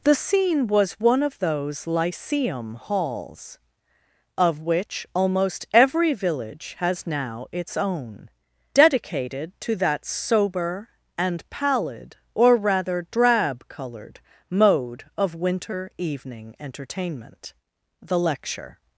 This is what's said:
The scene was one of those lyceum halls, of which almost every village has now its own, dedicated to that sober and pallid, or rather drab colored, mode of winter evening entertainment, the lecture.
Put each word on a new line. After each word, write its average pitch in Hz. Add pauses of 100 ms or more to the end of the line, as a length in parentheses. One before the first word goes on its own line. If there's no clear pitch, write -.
The 294
scene 359
was 208
one 240
of 294
those 147
lyceum 165
halls, 123 (760)
of 160
which 165
almost 190
every 285
village 160
has 180
now 127
its -
own, 135 (440)
dedicated 165
to 226
that 165
sober 190 (300)
and 175
pallid, 220 (180)
or 247
rather 185
drab 226
colored, 120 (280)
mode 165 (140)
of 185
winter 180
evening 127
entertainment, 143 (480)
the 175
lecture. 147 (200)